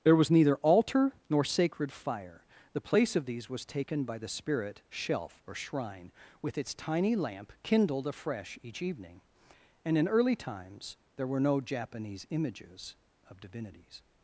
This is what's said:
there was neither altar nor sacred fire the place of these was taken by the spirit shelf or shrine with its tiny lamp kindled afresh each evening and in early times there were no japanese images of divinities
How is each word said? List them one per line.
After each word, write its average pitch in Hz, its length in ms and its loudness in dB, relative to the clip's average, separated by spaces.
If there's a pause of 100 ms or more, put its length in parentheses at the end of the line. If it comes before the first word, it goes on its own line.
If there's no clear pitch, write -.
there 160 120 10
was 160 160 4
neither 151 260 8
altar 233 560 4 (160)
nor 147 140 2
sacred 156 480 0
fire 95 560 -10 (260)
the - 80 -4
place 226 340 2
of 143 120 0
these 120 240 -8
was 127 140 -8
taken 143 380 -4
by 117 140 -6
the 110 100 -10
spirit 113 600 -4
shelf - 580 -6
or - 80 -12
shrine 98 600 -8 (280)
with - 160 -6
its 139 160 -6
tiny 190 440 0
lamp 107 340 -6 (120)
kindled 147 440 2
afresh 131 540 -8
each 117 200 -12
evening 101 380 -8 (640)
and 160 140 2
in 151 100 4
early 240 280 4
times 98 600 -12 (220)
there 131 100 -4
were 135 120 0
no 139 200 4
japanese 113 680 -8
images 117 680 -6 (340)
of 98 120 -20
divinities 98 600 -14 (220)